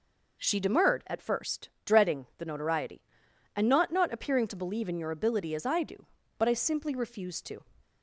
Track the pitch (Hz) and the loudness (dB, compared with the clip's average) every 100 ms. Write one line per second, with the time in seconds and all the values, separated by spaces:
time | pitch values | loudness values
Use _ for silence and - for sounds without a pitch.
0 | _ _ _ _ - 202 190 247 381 131 | _ _ _ _ -4 -2 0 4 2 2
1 | - 175 - 208 - - - _ - 214 | -4 -8 -2 -4 -4 -10 -12 _ 4 6
2 | 185 143 131 _ 160 147 156 160 131 - | 6 0 -8 _ -6 -4 -2 -2 -4 -12
3 | _ _ _ _ _ - 220 277 - 359 | _ _ _ _ _ 0 4 4 4 2
4 | 359 240 - 269 220 180 180 214 190 175 | 0 -2 0 0 0 -4 -4 -4 -4 -4
5 | 160 156 220 226 170 156 247 330 240 - | -4 0 0 0 -2 -4 -2 -2 -2 -8
6 | - _ _ _ 226 240 - 311 302 254 | -20 _ _ _ 0 2 0 -2 -2 -4
7 | 233 - 180 - - 110 - _ _ _ | -6 -6 -8 -8 -10 -12 -14 _ _ _